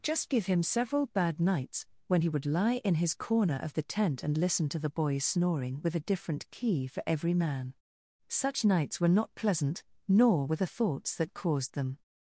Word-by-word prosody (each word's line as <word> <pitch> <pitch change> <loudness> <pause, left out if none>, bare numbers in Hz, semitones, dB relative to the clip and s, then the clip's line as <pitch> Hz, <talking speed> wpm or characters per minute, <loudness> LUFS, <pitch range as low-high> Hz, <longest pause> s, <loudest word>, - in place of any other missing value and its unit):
Just 310 +1 0
give 235 -9 +1
him 180 -3 +3
several 245 +9 +1
bad 175 -7 -1
nights, 170 -6 0 0.2
when 180 -3 +3
he 170 - +2
would 150 -2 -3
lie 200 +12 +2
in 190 -4 +3
his 165 -1 +1
corner 205 -12 +1
of 155 - -6
the 155 - -1
tent 170 -6 -1
and 150 0 -1
listen 170 -2 +2
to 165 - -3
the 155 0 -2
boys 145 -2 -1
snoring 150 -7 0
with 170 0 -1
a 155 - -4
different 180 -6 -3
key 180 - -1
for 130 - -7
every 165 +2 0
man. 135 -7 -1 0.5
Such 270 -4 0
nights 180 -6 +2
were 170 - +4
not 205 +5 +3
pleasant, 170 -5 -1 0.2
nor 200 - +5
were 160 - 0
the 185 +3 0
thoughts 190 -9 -2
that 165 +2 -2
caused 145 -7 -2
them. 135 0 -4
170 Hz, 200 wpm, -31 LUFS, 150-195 Hz, 0.5 s, nor